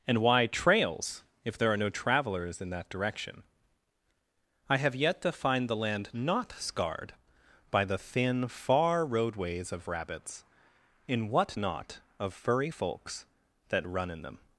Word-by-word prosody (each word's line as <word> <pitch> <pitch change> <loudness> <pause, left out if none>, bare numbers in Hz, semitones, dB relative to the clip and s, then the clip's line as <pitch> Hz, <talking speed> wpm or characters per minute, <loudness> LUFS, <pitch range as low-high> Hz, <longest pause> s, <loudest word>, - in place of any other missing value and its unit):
And 120 -3 +4
why 120 +1 +7
trails - - +3 0.2
if - - -5
there 115 -1 +4
are 105 - +2
no 105 0 +1
travelers 95 - 0
in 95 - -7
that 90 -1 -7
direction? - - -5 1.3
I 135 - +6
have 140 -1 +1
yet 165 +7 +2
to 180 - +1
find 130 -5 +1
the 115 - +1
land 105 -2 -2
not 120 +2 -1
scarred - - -4 0.6
by 100 0 +4
the 95 0 -2
thin, 125 +2 0
far 165 +8 +3
roadways 100 - -2
of 90 0 -8
rabbits 85 -2 -7 0.6
in 115 -4 -1
what 175 - +2
not 100 -5 -5 0.2
of 100 -3 -4
furry 125 +9 0
folks 160 - -6 0.4
that - - 0
run 90 0 -3
in 80 -2 -11
them. 65 - -13
115 Hz, 150 wpm, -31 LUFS, 95-130 Hz, 1.3 s, why